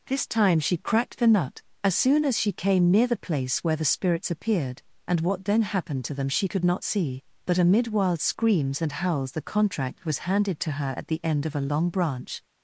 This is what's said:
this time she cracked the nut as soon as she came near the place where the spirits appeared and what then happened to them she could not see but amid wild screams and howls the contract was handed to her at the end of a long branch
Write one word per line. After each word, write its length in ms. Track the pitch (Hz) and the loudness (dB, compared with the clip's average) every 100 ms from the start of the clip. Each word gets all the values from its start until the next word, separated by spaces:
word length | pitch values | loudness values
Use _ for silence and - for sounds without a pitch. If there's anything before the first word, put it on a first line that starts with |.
| - | -4
this 200 | 269 - | -4 -2
time 320 | 226 202 165 | 2 4 4
she 180 | - 175 | 2 -2
cracked 420 | - 220 - - | 0 0 0 0
the 80 | 233 | 4
nut 340 | 214 131 - _ _ | 4 2 -6 _ _
as 120 | 196 | 0
soon 300 | - 254 294 | 2 2 2
as 120 | 294 233 | 2 0
she 140 | 214 | -2
came 400 | - 202 190 175 | -2 2 4 4
near 160 | 202 240 | 4 2
the 100 | 240 | 0
place 460 | - 151 127 - | -2 -2 -2 -2
where 120 | 165 | -2
the 100 | 156 | 0
spirits 440 | 156 - 185 165 - | 0 0 0 0 -2
appeared 540 | 170 - 196 131 127 - - - | -4 0 0 -2 -6 -16 -18 -2
and 140 | 170 | 0
what 240 | 170 196 | 0 -2
then 180 | 190 220 | 0 0
happened 420 | 196 196 - 135 | 2 -2 -2 -6
to 80 | - | -4
them 160 | 139 135 | -4 -2
she 180 | - | -2
could 200 | 190 190 | -2 0
not 220 | 180 175 | 0 0
see 380 | - 214 151 127 _ _ | -2 -2 -2 -4 _ _
but 140 | - 180 | -2 2
amid 300 | 175 208 233 | 4 4 2
wild 320 | 208 190 170 | 0 0 0
screams 600 | - - 226 185 135 135 | -4 -2 0 2 0 -2
and 100 | 156 | -4
howls 420 | 143 180 147 131 | -2 -2 -2 -2
the 80 | 160 | -6
contract 640 | - 214 208 - 131 - | -4 0 0 0 -6 -4
was 140 | 160 147 | -6 -4
handed 400 | 175 196 202 165 | -2 0 0 -2
to 120 | 160 | -4
her 200 | 143 139 127 | -2 -4 -6
at 120 | - | -4
the 100 | 156 | -4
end 240 | 165 147 | 0 0
of 100 | 147 | -2
a 60 | 143 | -2
long 280 | 139 147 175 | -2 0 0
branch 520 | 185 165 127 - - _ _ | 0 -2 -4 -10 -14 _ _